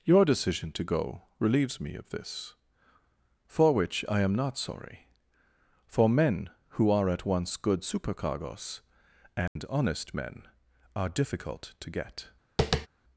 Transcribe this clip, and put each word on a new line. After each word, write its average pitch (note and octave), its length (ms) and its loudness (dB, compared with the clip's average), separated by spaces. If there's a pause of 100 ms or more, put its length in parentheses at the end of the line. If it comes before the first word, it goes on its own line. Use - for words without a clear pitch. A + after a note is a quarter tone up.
Your F#3 220 8
decision F#2 480 0
to - 100 -6
go D#2 380 -2 (160)
relieves B2 420 2
me C#3+ 140 -6
of - 160 -12
this, - 460 -10 (920)
for D#3+ 240 4
which G2 380 0
I G#2 120 2
am G2 120 2
not B2+ 240 -2
sorry, - 500 -10 (760)
for A2+ 240 4
men A#2+ 400 2 (200)
who A2 200 4
are G#2 180 4
at F2+ 160 0
once F2+ 320 0
good F#2+ 260 0
supercargos, - 1000 -6 (560)
and F2 320 -4
honest C3 460 -2
men, - 320 -8 (480)
are F#2+ 140 -2
difficult - 680 -6
to - 120 -12
get." - 400 -10 (840)